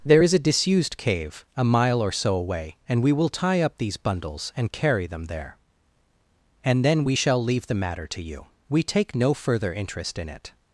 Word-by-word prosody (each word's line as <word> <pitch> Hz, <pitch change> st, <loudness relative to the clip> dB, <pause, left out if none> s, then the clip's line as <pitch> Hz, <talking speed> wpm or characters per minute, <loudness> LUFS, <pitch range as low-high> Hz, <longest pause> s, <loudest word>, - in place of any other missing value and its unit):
There 155 Hz, +3 st, +8 dB
is 175 Hz, +1 st, +6 dB
a 185 Hz, -, +6 dB
disused 170 Hz, +3 st, +2 dB
cave, 80 Hz, -3 st, -4 dB
a 130 Hz, -, +1 dB
mile 120 Hz, 0 st, +4 dB
or 100 Hz, -3 st, -1 dB
so 100 Hz, +1 st, +1 dB
away, 90 Hz, -3 st, -5 dB
and 120 Hz, -1 st, +1 dB
we 140 Hz, -, +5 dB
will 160 Hz, +3 st, +3 dB
tie 180 Hz, +2 st, 0 dB
up 155 Hz, -, -1 dB
these 105 Hz, -7 st, -3 dB
bundles 85 Hz, -5 st, -5 dB
and 115 Hz, -5 st, -3 dB
carry 130 Hz, -, 0 dB
them 80 Hz, -1 st, -10 dB
there; 80 Hz, -5 st, -10 dB, 1.1 s
and 125 Hz, 0 st, +2 dB
then 155 Hz, +1 st, +4 dB
we 135 Hz, -1 st, +1 dB
shall 125 Hz, -2 st, +3 dB
leave 125 Hz, +1 st, -1 dB
the 100 Hz, -, -2 dB
matter 85 Hz, -3 st, -5 dB
to -, -, -7 dB
you. 75 Hz, -3 st, -12 dB, 0.2 s
We 155 Hz, +3 st, +2 dB
take 205 Hz, +2 st, -1 dB
no 125 Hz, +4 st, +3 dB
further 115 Hz, -7 st, -2 dB
interest 100 Hz, -3 st, -7 dB
in 85 Hz, -, -7 dB
it. 75 Hz, -, -14 dB
120 Hz, 205 wpm, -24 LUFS, 85-145 Hz, 1.1 s, There